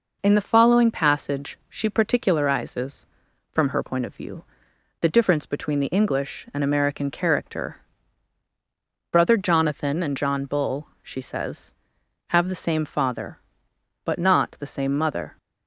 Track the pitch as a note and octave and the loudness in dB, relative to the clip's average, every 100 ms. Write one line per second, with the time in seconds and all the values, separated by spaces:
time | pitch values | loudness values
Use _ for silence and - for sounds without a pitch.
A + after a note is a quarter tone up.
0 | _ _ G3+ G#3 - A3+ A#3 A#3+ A#3 - | _ _ 2 2 4 6 6 6 4 2
1 | D#3 D3 - C#3 C#3 - _ - A3 - | 2 2 -2 -6 -6 -14 _ -4 0 0
2 | G#3+ B3 - D#3+ C#3+ C3+ B2 - C3+ - | 2 2 2 2 2 0 -2 -6 -6 -8
3 | - _ _ _ _ - C#3 C#3+ B2+ B2+ | -20 _ _ _ _ 0 2 0 -4 -4
4 | A2+ - - - - _ _ _ _ _ | -6 -8 -10 -12 -16 _ _ _ _ _
5 | D#3+ A#3 A3 D#3 - D3 - D3 C#3 G3 | 2 2 2 0 -2 -6 -2 -2 0 0
6 | G#3+ C#3 C#3 - - C#3+ C#3+ D3 C#3+ - | 0 0 -4 -12 -8 -4 0 2 0 -2
7 | C#3+ - F3 C#3 - - C2+ - _ _ | -6 -2 0 0 -2 -8 -8 -12 _ _
8 | _ _ _ _ _ _ _ _ _ _ | _ _ _ _ _ _ _ _ _ _
9 | _ E3 E3+ A3+ F3+ E3 D#3+ - C#3+ D#3 | _ 2 4 2 2 2 2 -2 -4 -2
10 | D#3+ C#3 C#3+ C#3 C#3 D3 C3 C#3 - _ | -4 -2 -2 -2 -2 -2 -2 -4 -10 _
11 | - - - - D#2+ D#3 - _ _ _ | -12 -12 -8 -6 -6 -8 -18 _ _ _
12 | _ _ _ F3 F3+ F#3 - D#3 D#3 - | _ _ _ 0 0 -4 -2 -2 -2 -2
13 | C3 A#2+ G2+ - _ _ _ _ _ _ | -2 -4 -10 -12 _ _ _ _ _ _
14 | - D#3+ F3+ E3 - - C#3 - C3+ C#3 | -6 -2 2 2 0 -8 -12 -6 -2 -2
15 | D#3 F2 A#2 - _ _ | -2 -4 -10 -14 _ _